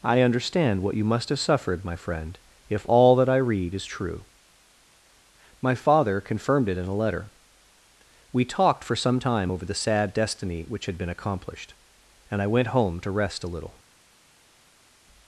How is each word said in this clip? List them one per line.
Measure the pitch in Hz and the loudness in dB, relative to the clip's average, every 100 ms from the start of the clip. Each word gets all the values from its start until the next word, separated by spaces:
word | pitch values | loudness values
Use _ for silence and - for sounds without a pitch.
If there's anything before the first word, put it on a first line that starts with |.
"I | 123 123 | 2 4
understand | 123 120 - 185 143 95 | 4 2 0 0 2 2
what | 98 | 0
you | 110 | 0
must | 107 117 - | 0 0 0
have | 143 | -4
suffered, | - 147 - 87 | 0 0 0 -4
my | 92 | -4
friend, | 87 - 82 80 95 _ _ - | -8 -6 -6 -8 -12 _ _ -6
if | 104 - | -4 4
all | 120 127 127 | 6 8 8
that | 127 | 4
I | |
read | 131 127 104 87 | 2 2 0 -2
is | 95 | -6
true." | - - 92 82 95 _ _ _ _ _ _ _ _ _ _ _ - - | -10 -8 -8 -8 -14 _ _ _ _ _ _ _ _ _ _ _ -20 -4
"My | 131 | -2
father | 123 - 151 110 98 | 0 4 4 4 -2
confirmed | - 107 - 143 110 | -2 -4 0 2 2
it | 90 | -2
in | 90 | -4
a | |
letter." | 101 110 85 104 _ _ _ _ _ _ _ _ _ _ | -2 -2 -2 -8 _ _ _ _ _ _ _ _ _ _
We | 127 | -2
talked | 123 - 185 - | -2 2 2 2
for | - | -2
some | 117 127 123 | -2 0 0
time | 127 113 92 | 0 0 0
over | 90 | -4
the | 92 | -6
sad | 101 - 107 104 | -4 0 0 0
destiny | 110 107 - 95 85 82 | -2 -2 -4 -6 -8 -8
which | 104 | -8
had | - 87 | -8 -6
been | 87 | -6
accomplished, | 87 107 92 - - - - _ _ _ _ _ | -6 -6 -6 -8 -16 -20 -20 _ _ _ _ _
and | 104 | -2
I | 101 | 0
went | 117 120 131 | 0 2 0
home | 101 85 | 0 -2
to | 101 | -4
rest | 98 98 - | -2 -4 -4
a | 87 | -10
little. | 85 78 - _ _ _ _ _ _ _ _ _ _ _ _ _ - | -10 -12 -18 _ _ _ _ _ _ _ _ _ _ _ _ _ -20